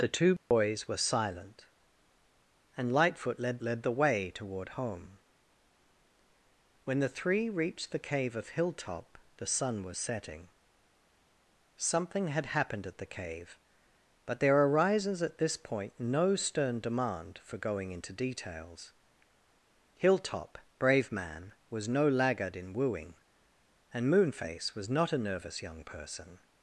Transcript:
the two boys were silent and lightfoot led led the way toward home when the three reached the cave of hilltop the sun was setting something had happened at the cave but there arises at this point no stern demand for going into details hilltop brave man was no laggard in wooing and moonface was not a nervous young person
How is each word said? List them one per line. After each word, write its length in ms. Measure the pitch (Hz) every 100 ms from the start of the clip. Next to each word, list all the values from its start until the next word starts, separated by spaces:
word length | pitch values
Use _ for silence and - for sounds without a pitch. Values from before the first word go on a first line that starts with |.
the 180 | 123 -
two 140 | 175
boys 540 | 180 _ 117 104 107 -
were 220 | 101 -
silent 580 | 120 107 87 92 - - _ _ _ _ _ _ _ _ _ _
and 160 | - 123
lightfoot 480 | 131 175 170 123 117
led 200 | 123 123
led 220 | 117 117
the 100 | 123
way 400 | 120 147 107 92
toward 360 | - 101 95 92
home 500 | - 123 87 87 98 _ _ _ _ _ _ _ _ _ _ _ _ _ _ _ _ -
when 140 | 135
the 100 | 135
three 400 | - 180 202 226
reached 420 | 190 160 - -
the 60 | 151
cave 360 | - 143 127
of 140 | 117 -
hilltop 680 | - 175 - - 85 - - _ -
the 100 | 101
sun 380 | - 131 110
was 140 | 92 87
setting 500 | - 110 - 78 92 _ _ _ _ _ _ _ _ _ _ _ _ -
something 520 | - 170 175 196 180
had 180 | 143 135
happened 400 | 156 135 104 92
at 140 | -
the 60 | 98
cave 520 | - 87 82 87 - _ _ _ _ _ _
but 160 | - 120
there 160 | 143 143 143
arises 560 | 151 180 214 196 180
at 180 | 165 -
this 180 | 160 -
point 340 | - 110 98 -
no 380 | 120 139 185 196
stern 440 | - - 135 120
demand 580 | 113 117 123 87 85 -
for 140 | - 101
going 340 | 110 104 92
into 220 | 90 -
details 800 | 95 131 123 95 82 85 85 - _ _ _ _ _ _ _ _ _ _
hilltop 640 | _ 180 190 - 92 82 - - _
brave 340 | 131 135 120
man 400 | 101 87 80 95 - _
was 160 | 113 107
no 220 | 131 151
laggard 480 | 131 131 113 95 92
in 160 | 90
wooing 440 | 98 135 90 78 - _ _ _ _ _ _ _
and 180 | 120 123
moonface 640 | 185 170 - 85 82 -
was 140 | 110 101
not 240 | 139 170
a 60 | 143
nervous 440 | 104 92 87 -
young 220 | 90 80
person 540 | - 82 73 - 87 87 _ _